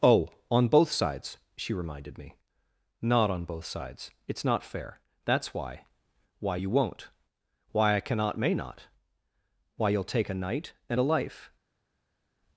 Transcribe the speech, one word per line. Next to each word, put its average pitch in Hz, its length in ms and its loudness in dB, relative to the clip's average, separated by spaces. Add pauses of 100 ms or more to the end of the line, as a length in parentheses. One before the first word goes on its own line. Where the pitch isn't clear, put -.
"'Oh, 107 260 6 (200)
on 123 180 4
both 156 240 6
sides,' - 460 -4 (180)
she - 180 -6
reminded 76 440 -6
me. 71 220 -16 (600)
"'Not 117 280 4
on 87 160 -2
both 82 200 -6
sides. 65 460 -10 (160)
It's - 160 -6
not 123 200 2
fair. - 360 -10 (260)
That's 135 280 -2
why' 65 320 -8 (540)
"'Why 95 160 -2
you 95 140 -2
won't?' 113 400 0 (640)
"'Why 107 240 4
I 98 40 0
cannot 107 380 -2
may 135 160 0
not!' 69 340 -8 (880)
"'Why 107 140 2
you'll 101 160 2
take - 240 -2
a 98 40 -2
night 95 400 -4 (140)
and 127 120 0
a 127 40 2
life? 139 480 -2 (1080)